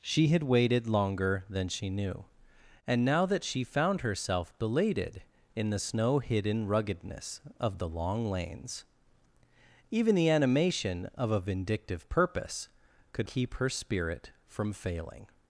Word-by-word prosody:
She 155 Hz, 0 st, +4 dB
had 170 Hz, +2 st, +5 dB
waited 120 Hz, -3 st, +4 dB
longer 95 Hz, -2 st, +1 dB
than 95 Hz, -3 st, -3 dB
she 95 Hz, +2 st, -3 dB
knew, 95 Hz, -1 st, -4 dB, 0.6 s
and 120 Hz, 0 st, +3 dB
now 165 Hz, +8 st, +4 dB
that 190 Hz, -3 st, +1 dB
she 130 Hz, -, -1 dB
found 155 Hz, -, +1 dB
herself 95 Hz, -5 st, -2 dB
belated 115 Hz, -, 0 dB, 0.3 s
in 110 Hz, -1 st, -1 dB
the 105 Hz, -, 0 dB
snow 115 Hz, +7 st, +2 dB
hidden 110 Hz, -4 st, 0 dB
ruggedness 105 Hz, 0 st, -3 dB, 0.2 s
of 110 Hz, -6 st, -2 dB
the 90 Hz, -, -4 dB
long 90 Hz, +8 st, -2 dB
lanes, 90 Hz, -4 st, -6 dB, 1.1 s
even 225 Hz, -1 st, +4 dB
the 165 Hz, -3 st, +5 dB
animation 135 Hz, -, +3 dB
of 120 Hz, -4 st, -1 dB
a 110 Hz, -1 st, +2 dB
vindictive 95 Hz, 0 st, -4 dB
purpose -, -, 0 dB, 0.4 s
could -, -, -4 dB
keep 125 Hz, -1 st, -3 dB
her 130 Hz, -, 0 dB
spirit 90 Hz, -9 st, -3 dB, 0.2 s
from 105 Hz, 0 st, -4 dB
failing. 85 Hz, -4 st, -8 dB
110 Hz, 140 wpm, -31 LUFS, 95-130 Hz, 1.1 s, had